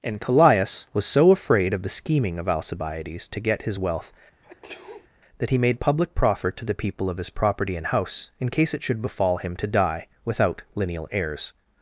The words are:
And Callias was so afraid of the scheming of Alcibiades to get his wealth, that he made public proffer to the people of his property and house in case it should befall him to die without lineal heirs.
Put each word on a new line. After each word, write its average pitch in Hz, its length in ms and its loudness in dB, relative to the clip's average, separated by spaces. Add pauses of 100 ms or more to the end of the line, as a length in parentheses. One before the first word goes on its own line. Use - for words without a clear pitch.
And 107 160 -4
Callias 127 720 4
was 104 120 0
so 160 240 6
afraid 104 460 4
of 95 80 -6
the - 120 -2
scheming 110 440 0
of 85 100 -2
Alcibiades 80 760 -4
to - 120 -6
get 110 300 -2
his 98 100 -4
wealth, 87 360 -4 (1200)
that 123 100 -4
he 131 80 2
made 123 240 2
public 151 340 0
proffer 101 360 2
to - 160 -12
the 104 80 -2
people 95 340 -4
of 90 80 -4
his 90 140 -6
property 98 460 -2
and 80 100 -8
house - 520 -4
in 123 120 -2
case 156 240 0
it - 80 -8
should 113 180 -2
befall 95 380 0
him 87 180 -6
to 107 100 -4
die 95 420 0 (180)
without 107 380 0 (100)
lineal 85 360 -4
heirs. 80 440 -4 (280)